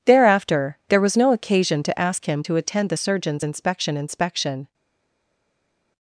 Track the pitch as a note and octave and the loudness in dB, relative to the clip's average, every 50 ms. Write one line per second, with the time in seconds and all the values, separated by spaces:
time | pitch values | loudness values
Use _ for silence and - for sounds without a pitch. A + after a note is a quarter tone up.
0 | _ A#3 B3 C4 B3+ G#3+ G3 G3+ - - E3+ C#3+ C3+ C#3 D3 _ _ _ G3+ G3+ | _ 6 6 8 8 6 4 2 0 -2 -2 -2 -2 -4 -10 _ _ _ 2 2
1 | G3 G3+ - A3+ B3 C4+ B3 A3 - - G3+ F#3 F#3 - E3+ D3 D3 - - - | 2 2 2 2 4 4 2 0 0 0 0 0 2 0 -2 -2 -2 -4 -4 -2
2 | F3 F3+ F#3 - - - D3+ C#3+ D3+ - E3 E3 D#3+ - - G#3 G3+ F#3 E3 - | -4 -4 -4 -4 -4 -4 -4 -4 -4 -2 -2 -2 -2 -2 -4 -4 -2 -2 -4 -4
3 | - G3 G3 F#3+ - E3 D3 D3 - D3+ D3 - _ F#3 F#3 - - - D3 C#3+ | -2 -2 -4 -2 -2 -4 -4 -4 -4 -6 -6 -4 _ -4 -4 -2 -4 -4 -4 -4
4 | D3 D3 - - F3 F3 _ - - D3 C3+ C3 C#3 _ _ _ _ _ _ _ | -6 -8 -4 -4 -4 -4 _ -6 -6 -4 -6 -6 -10 _ _ _ _ _ _ _
5 | _ _ _ _ _ _ _ _ _ _ _ _ _ _ _ _ _ _ _ _ | _ _ _ _ _ _ _ _ _ _ _ _ _ _ _ _ _ _ _ _
6 | _ | _